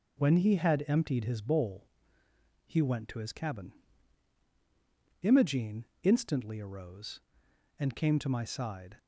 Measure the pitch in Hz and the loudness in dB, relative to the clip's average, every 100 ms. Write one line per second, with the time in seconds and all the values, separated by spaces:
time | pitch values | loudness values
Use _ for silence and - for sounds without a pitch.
0 | _ - 143 175 202 190 170 147 147 151 | _ 0 4 4 4 4 2 2 2 0
1 | 160 127 110 117 107 160 110 95 _ _ | 2 -2 -2 -4 0 0 0 -6 _ _
2 | _ _ _ _ _ _ _ 165 139 120 | _ _ _ _ _ _ _ 0 0 -2
3 | 110 117 110 - 160 117 92 - _ _ | -6 -10 -10 -6 -8 -8 -12 -18 _ _
4 | _ _ _ _ _ _ _ _ _ _ | _ _ _ _ _ _ _ _ _ _
5 | _ _ 185 269 185 135 110 107 - _ | _ _ 4 6 6 -2 -4 -8 -12 _
6 | 180 240 - 139 107 110 101 98 90 95 | 2 2 2 -4 -4 -10 -10 -12 -14 -14
7 | 104 - _ _ _ _ _ _ 139 - | -16 -16 _ _ _ _ _ _ -4 0
8 | 156 151 139 120 113 - 120 95 92 - | 2 2 0 -4 -4 -6 -8 -8 -14 -18